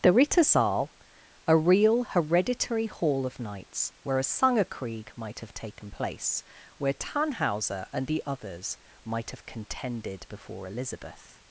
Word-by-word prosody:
The 180 - +9
rittersaal 295 - +5 0.6
a 160 0 +8
real, 210 +9 +6
hereditary 190 +7 +1
Hall 145 -10 0
of 130 - -6
Knights 105 -5 -4
where 135 -1 +1
a - - 0
sangerkrieg 135 - +1
might 110 -2 -9
have 115 -3 -13
taken 105 -2 -11
place - - -2 0.3
where 140 -1 0
Tannhauser 110 - -1
and 130 - -3
the 155 0 0
others 105 -11 -6 0.3
might 115 0 -5
have - - -14
contended 110 -3 -7
before 95 0 -11
Elizabeth. 125 +7 -9
135 Hz, 130 wpm, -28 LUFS, -, 0.6 s, The